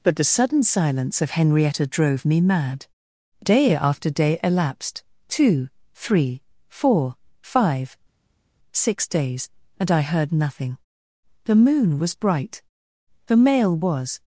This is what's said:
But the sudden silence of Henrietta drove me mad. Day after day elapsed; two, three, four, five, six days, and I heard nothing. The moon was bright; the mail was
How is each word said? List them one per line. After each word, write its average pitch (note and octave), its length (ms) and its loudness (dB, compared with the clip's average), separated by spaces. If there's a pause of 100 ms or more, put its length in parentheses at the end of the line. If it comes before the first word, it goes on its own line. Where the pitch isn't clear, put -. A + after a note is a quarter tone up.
But E3 120 2
the D#3+ 80 -2
sudden C4+ 400 0
silence C#3 580 -2
of D3+ 100 -4
Henrietta D3+ 540 0
drove C#3 400 -2
me D#3 160 2
mad. D#3 460 -2 (560)
Day A3+ 320 2
after C#3+ 340 -2
day D3+ 340 -2
elapsed; F3 600 -4 (260)
two, D#3+ 400 0 (240)
three, C3+ 480 -2 (280)
four, D#3 460 0 (260)
five, C#3+ 560 -2 (720)
six - 380 -4
days, C3 420 -4 (300)
and F#3 100 -2
I D#3 120 2
heard D#3 280 -2
nothing. C#3 480 -4 (680)
The A3 120 2
moon A3+ 420 4
was E3+ 160 -2
bright; E3 480 -4 (640)
the A3+ 100 2
mail A#3+ 380 4
was D#3+ 460 -4 (180)